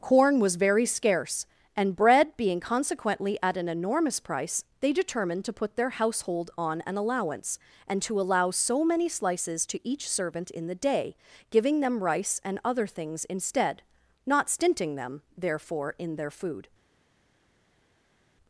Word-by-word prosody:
"Corn 265 Hz, +1 st, +7 dB
was 195 Hz, -5 st, +4 dB
very 200 Hz, +6 st, +4 dB
scarce, -, -, +1 dB, 0.3 s
and 195 Hz, -2 st, +1 dB
bread 260 Hz, -, +7 dB
being 195 Hz, -7 st, 0 dB
consequently 220 Hz, -, -1 dB
at 185 Hz, 0 st, +2 dB
an 175 Hz, -2 st, -3 dB
enormous 220 Hz, -, 0 dB
price, -, -, -3 dB, 0.2 s
they 270 Hz, +2 st, +2 dB
determined 200 Hz, -, -1 dB
to 235 Hz, -, -5 dB
put 210 Hz, 0 st, -5 dB
their 245 Hz, +2 st, 0 dB
household 190 Hz, -7 st, -1 dB
on 165 Hz, -1 st, -2 dB
an 180 Hz, +4 st, -6 dB
allowance, 235 Hz, +5 st, -2 dB, 0.3 s
and 195 Hz, 0 st, -2 dB
to 210 Hz, 0 st, -1 dB
allow 185 Hz, -2 st, +3 dB
so 240 Hz, +10 st, +2 dB
many 335 Hz, +1 st, +2 dB
slices 180 Hz, -, -1 dB
to -, -, -5 dB
each 275 Hz, +3 st, -4 dB
servant 175 Hz, -1 st, -2 dB
in 165 Hz, -, -8 dB
the 180 Hz, +2 st, -6 dB
day, 275 Hz, +10 st, -1 dB, 0.4 s
giving 275 Hz, +7 st, +4 dB
them 245 Hz, -6 st, 0 dB
rice 175 Hz, +3 st, 0 dB
and 195 Hz, +1 st, -5 dB
other 240 Hz, -3 st, 0 dB
things 160 Hz, -4 st, -7 dB
instead, 185 Hz, +1 st, -1 dB, 0.4 s
not 285 Hz, +1 st, +3 dB
stinting 255 Hz, -, +2 dB
them, 135 Hz, +2 st, -9 dB, 0.2 s
therefore, 155 Hz, -4 st, -4 dB
in 170 Hz, -2 st, -6 dB
their 150 Hz, -2 st, -6 dB
food. 155 Hz, -, -8 dB
195 Hz, 155 wpm, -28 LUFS, 175-250 Hz, 0.4 s, Corn